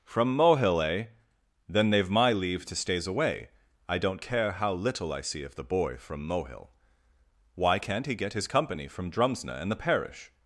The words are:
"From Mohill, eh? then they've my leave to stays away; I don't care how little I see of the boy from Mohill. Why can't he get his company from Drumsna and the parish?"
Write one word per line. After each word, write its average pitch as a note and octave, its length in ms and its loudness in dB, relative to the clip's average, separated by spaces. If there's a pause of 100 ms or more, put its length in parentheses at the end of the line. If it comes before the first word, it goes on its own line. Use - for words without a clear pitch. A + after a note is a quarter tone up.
"From B2 320 0
Mohill, C3+ 460 6
eh? F2+ 260 0 (600)
then G#2+ 200 4
they've G2+ 200 4
my A#2 240 4
leave F2+ 320 -2
to F#2 100 -10
stays F2+ 320 -2
away; F#2+ 420 -2 (380)
I F2+ 100 0
don't F#2+ 260 -2
care A2+ 320 -2
how G2+ 200 -2
little F#2 400 -2
I C#2 80 -4
see C#2+ 220 -8
of C#2 120 -12
the C#2+ 80 -10
boy D#2 340 0
from D2 300 -10
Mohill. C#2 420 -4 (840)
Why F2+ 240 4
can't A2 300 -4
he C3 80 -2
get G2+ 180 -4
his G#2 140 -4
company F2+ 400 -2
from F2+ 240 -8
Drumsna G#2+ 500 -2
and F#2 100 -4
the A2 40 0
parish?" - 560 -4 (160)